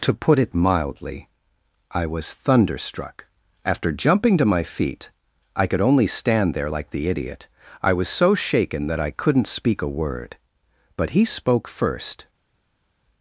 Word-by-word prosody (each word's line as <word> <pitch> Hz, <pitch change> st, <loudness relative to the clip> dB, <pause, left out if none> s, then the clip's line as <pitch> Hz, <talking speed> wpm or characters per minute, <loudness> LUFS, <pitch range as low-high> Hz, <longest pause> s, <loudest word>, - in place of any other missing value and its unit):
"To -, -, +2 dB
put 155 Hz, -3 st, +4 dB
it 125 Hz, -9 st, 0 dB
mildly, 85 Hz, -6 st, -1 dB, 0.6 s
I 85 Hz, -2 st, -2 dB
was 80 Hz, 0 st, -5 dB
thunderstruck. -, -, 0 dB, 0.4 s
After -, -, -1 dB
jumping 195 Hz, -, +3 dB
to -, -, +4 dB
my 90 Hz, -5 st, +2 dB
feet, 85 Hz, -, -6 dB, 0.4 s
I -, -, +2 dB
could -, -, -1 dB
only 130 Hz, -4 st, +5 dB
stand 105 Hz, -4 st, +1 dB
there 75 Hz, +1 st, -3 dB
like 75 Hz, -1 st, -6 dB
the 75 Hz, +5 st, -4 dB
idiot. 70 Hz, -8 st, -5 dB, 0.3 s
I 95 Hz, -, +4 dB
was 90 Hz, 0 st, -1 dB
so 180 Hz, +3 st, +4 dB
shaken 75 Hz, -, -1 dB
that 80 Hz, +1 st, -3 dB
I 75 Hz, -1 st, -2 dB
couldn't 130 Hz, -, +1 dB
speak 115 Hz, -5 st, -1 dB
a 75 Hz, -, -2 dB
word. 70 Hz, -5 st, -6 dB, 0.6 s
But -, -, -2 dB
he 200 Hz, -, +4 dB
spoke 125 Hz, -, 0 dB
first. -, -, -5 dB
90 Hz, 155 wpm, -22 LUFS, -, 0.6 s, only